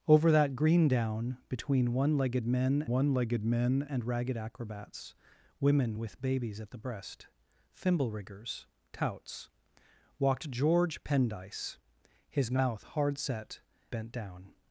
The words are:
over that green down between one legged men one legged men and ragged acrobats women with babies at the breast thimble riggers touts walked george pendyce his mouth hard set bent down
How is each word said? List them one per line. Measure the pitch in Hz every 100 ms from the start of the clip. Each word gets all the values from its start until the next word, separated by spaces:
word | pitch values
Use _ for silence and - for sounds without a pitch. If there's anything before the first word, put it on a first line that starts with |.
| -
over | 156 165
that | 156 143
green | 127 156 175 156
down | 127 113 110 117 123 _
between | 127 - 135 120
one | 123 143 151
legged | 131 123
men | 117 127 131 143 131
one | 123 143
legged | 131 117 117
men | 107 117 123 135 147
and | 131
ragged | 113 120 123 117
acrobats | 110 - 110 104 104 - - _ _ _ _ _
women | 139 143 120 110
with | 113 -
babies | 131 131 117 104
at | 107
the | 110
breast | 127 104 - - - _ _ _ _
thimble | - 185 175 123
riggers | 107 98 101 120 - - _ _
touts | - 139 98 - - - _ _ _ _ _ _ _
walked | 135 131 147
george | 120 147 175 175 -
pendyce | - 139 123 98 98 - - - _ _ _ _ _
his | 143 117
mouth | 127 131 110
hard | - - 143 143
set | - 113 110 - _ _ _
bent | 117 113
down | 120 101 90 95 _ _